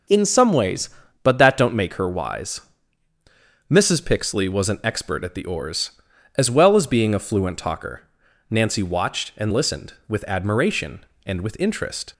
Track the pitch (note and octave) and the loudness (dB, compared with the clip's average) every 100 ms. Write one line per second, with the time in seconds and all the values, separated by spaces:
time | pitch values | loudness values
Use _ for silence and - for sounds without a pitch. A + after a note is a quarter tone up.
0 | _ G#3 G3+ - B3 D3+ F#2+ F#2+ - - | _ 2 4 4 4 4 2 -2 -10 -14
1 | _ _ C3 B2 C3+ C3+ B2 A2+ F2+ - | _ _ 0 6 6 6 0 2 -4 -2
2 | F#2 F2+ B1 G#1 - - _ _ _ _ | -4 -4 -6 -8 -8 -12 _ _ _ _
3 | _ _ _ _ _ _ _ E3 G3+ D#3+ | _ _ _ _ _ _ _ 4 4 0
4 | - G#2+ - G#2 F#2+ G2 G2 G#2 A2+ - | 0 -2 0 -2 0 0 -2 -2 -4 -6
5 | - D2+ F2+ F#2+ F2+ F2 D2 - - _ | -6 -6 -6 -10 -8 -8 -6 -8 -8 _
6 | _ _ _ - C3 B2+ F#3 G#3 D3 A#2+ | _ _ _ -2 2 6 6 6 2 2
7 | A2 G2+ - G#2 F#2 E2+ - D#2 - - | 2 0 0 -2 0 -4 -8 -8 -10 -14
8 | _ _ _ _ _ A2 A2 G#2+ F2+ F2 | _ _ _ _ _ 0 0 -2 -2 -2
9 | A2 - - - G#2+ G#2+ D#3 - - - | -2 -4 -10 -6 -2 0 -2 -4 -12 -20
10 | - G#2+ - F#2+ G2+ A2 F#3 - D2 - | -8 -6 -4 -4 0 0 0 -2 -8 -14
11 | _ _ - F#2 G#2 - G3+ - - - | _ _ -8 -6 -6 -4 -4 -2 -8 -8
12 | - | -14